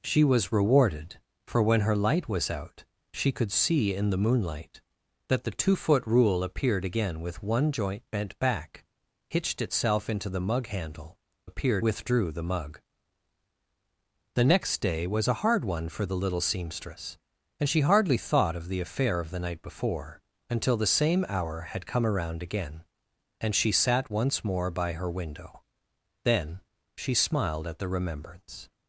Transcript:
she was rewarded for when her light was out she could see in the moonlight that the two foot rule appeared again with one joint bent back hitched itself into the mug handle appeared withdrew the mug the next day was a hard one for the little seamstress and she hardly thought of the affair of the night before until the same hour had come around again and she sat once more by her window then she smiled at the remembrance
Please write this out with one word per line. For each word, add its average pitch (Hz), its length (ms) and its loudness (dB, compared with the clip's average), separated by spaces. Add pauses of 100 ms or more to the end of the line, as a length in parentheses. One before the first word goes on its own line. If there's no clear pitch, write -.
she - 200 4
was 127 280 4
rewarded 101 680 4 (260)
for - 160 2
when 110 200 4
her 104 140 2
light 110 320 2
was 95 220 -2
out - 360 -8 (280)
she - 180 0
could 110 200 -2
see 117 420 2
in 101 160 0
the 95 80 2
moonlight 98 640 0 (460)
that 127 160 0
the 110 80 -2
two - 240 2
foot 151 300 2
rule 107 380 4
appeared 95 400 0
again 92 380 -2
with - 220 -6
one 120 280 2
joint 101 400 -2
bent 104 280 -4
back 110 440 -4 (460)
hitched - 320 -2
itself 107 480 0
into 104 200 -2
the 92 120 -2
mug 117 260 0
handle 78 500 -8 (260)
appeared 107 400 0
withdrew 110 500 2
the 80 120 -4
mug 82 380 -4 (1500)
the 120 100 4
next - 360 2
day 90 260 0
was 107 200 0
a 123 180 -2
hard 214 200 0
one 85 240 -2
for 104 160 -4
the 92 120 -2
little 90 240 0
seamstress - 760 -8 (420)
and 143 100 -2
she 160 120 2
hardly 170 360 4
thought 95 380 2
of 85 140 -8
the 92 120 -2
affair 92 400 -2
of 82 100 -6
the 90 80 -4
night 87 240 -4
before 82 580 -6 (280)
until 120 260 0
the 107 120 0
same 170 420 2
hour 82 320 -2
had 98 260 -8
come 120 180 0
around 85 380 0
again 82 400 -6 (560)
and 107 160 -2
she - 160 0
sat 123 400 0
once 113 340 -2
more 92 280 0
by 87 220 -2
her 87 180 -4
window 82 500 -8 (600)
then 90 380 0 (340)
she - 180 -4
smiled 85 540 0
at 80 100 -8
the 98 100 -4
remembrance 90 840 -6 (180)